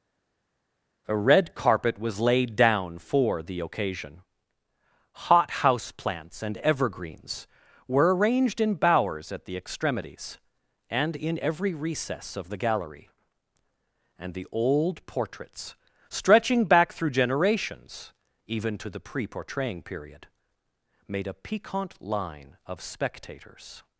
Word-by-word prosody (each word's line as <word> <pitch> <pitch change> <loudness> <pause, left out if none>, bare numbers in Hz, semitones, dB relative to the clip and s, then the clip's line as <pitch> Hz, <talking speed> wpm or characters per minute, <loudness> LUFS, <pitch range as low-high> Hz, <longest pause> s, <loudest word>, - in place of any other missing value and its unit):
a 105 - 0
Red 145 - +5
carpet 115 -3 +2
was 110 -1 -5
laid 120 -1 +2
down 95 -7 +4
for 120 -5 0
the 90 +2 -8
occasion: 90 -2 -6 0.9
hot 175 0 +5
house 125 -5 +3
plants 85 +1 -7
and 105 -1 -5
evergreens 120 - -2 0.4
were 145 +8 +5
arranged 230 +3 +2
in 215 -1 +2
bowers 160 - +2
at - - -9
the 90 - -8
extremities 90 - -5 0.5
and 150 +7 0
in 160 +2 -3
every 170 +6 -1
recess 160 -6 -5
of 95 -2 -8
the 105 - -7
gallery; 90 -10 -3 1.1
and 90 +1 -10
the 95 0 -9
old 140 +10 +1
portraits - - -7 0.3
stretching 225 +3 +5
back 175 -1 +7
through 165 -2 -2
generations, 135 - 0 0.4
even 110 -1 -3
to - - -9
the - - -10
pre - - -6
portraying 125 - -6
period, 75 -1 -13 0.8
made 100 0 -5
a 95 - -6
piquant 195 - -7
line 90 -9 -6
of - - -10
spectators. - - -9
115 Hz, 120 wpm, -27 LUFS, -, 1.1 s, back